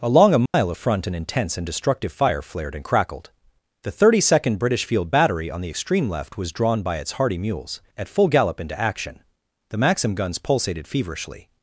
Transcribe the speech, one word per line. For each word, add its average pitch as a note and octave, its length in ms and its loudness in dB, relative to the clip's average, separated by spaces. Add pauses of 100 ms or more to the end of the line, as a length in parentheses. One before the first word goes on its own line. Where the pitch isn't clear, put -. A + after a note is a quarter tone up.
Along D#3+ 300 8
a C3 60 4
mile A#2 320 2
of E2+ 80 -4
front G2+ 320 -2
an F2+ 60 -4
intense E2+ 420 -4
and E2+ 100 -6
destructive F#2+ 460 -2
fire E2+ 280 0
flared D2+ 360 -8
and D2 80 -12
crackled. - 460 -2 (520)
The G#2 80 -6
Thirty A3 340 4
second C#3 340 2
British A#2+ 280 -2
Field F2+ 260 0
Battery F#2 400 2
on E2+ 140 -6
the E2+ 80 -6
extreme D3+ 420 -2
left D#2 260 -6
was F2+ 140 -4
drawn A2+ 320 0
by F2 140 -2
its D2 160 -8
hardy A2+ 260 0
mules F#2+ 420 -6 (160)
at G2+ 120 -8
full G3+ 180 2
gallop B2+ 340 2
into D2+ 200 -8
action. G#2+ 400 -4 (500)
The A2 80 -6
Maxim B2 380 0
guns F#2 240 -4
pulsated G2 480 -2
feverishly. D#2 600 -8 (140)